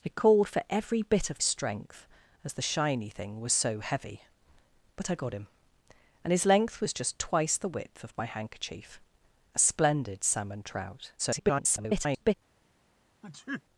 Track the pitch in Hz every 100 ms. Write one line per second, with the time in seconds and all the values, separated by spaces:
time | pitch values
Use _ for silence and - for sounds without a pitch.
0 | - - 220 214 202 - - 208 - 226
1 | 208 208 - 151 - - 127 104 101 -
2 | - - _ _ 147 - - - 151 127
3 | 107 - 98 107 120 - 123 107 - 139
4 | - - - _ _ - _ _ _ -
5 | 190 175 127 104 104 _ _ _ _ -
6 | _ _ 165 180 196 196 226 - 214 -
7 | - - - 170 156 - 190 117 - -
8 | - - 135 113 110 - - - - -
9 | - _ _ _ _ - - - 151 147
10 | 113 95 - 117 101 104 - 101 98 -
11 | - - - - - 143 - - 214 214
12 | 151 135 - 202 _ _ _ _ _ _
13 | _ _ 202 - - 277 _